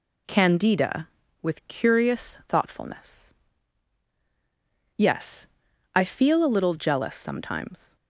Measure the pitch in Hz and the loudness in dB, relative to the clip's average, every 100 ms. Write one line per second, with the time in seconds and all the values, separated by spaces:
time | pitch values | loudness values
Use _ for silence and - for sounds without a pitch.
0 | _ _ - 214 185 175 214 190 131 - | _ _ -2 2 4 4 2 0 -2 -4
1 | 160 _ _ _ 165 156 - - 233 233 | -10 _ _ _ -8 -8 -14 -2 2 2
2 | 240 240 - - _ 165 - - - - | 2 -2 -8 -18 _ 0 0 -10 -12 -14
3 | - - - _ _ _ _ _ _ _ | -18 -20 -20 _ _ _ _ _ _ _
4 | _ _ _ _ _ _ _ _ _ - | _ _ _ _ _ _ _ _ _ 0
5 | 202 - - - - _ _ _ _ 190 | 2 2 -8 -18 -20 _ _ _ _ 0
6 | 185 - 269 330 320 208 180 160 - 135 | 0 2 2 4 2 2 0 0 -2 -2
7 | 127 - - - - 82 64 - - _ | -4 -8 -10 -10 -8 -8 -8 -14 -20 _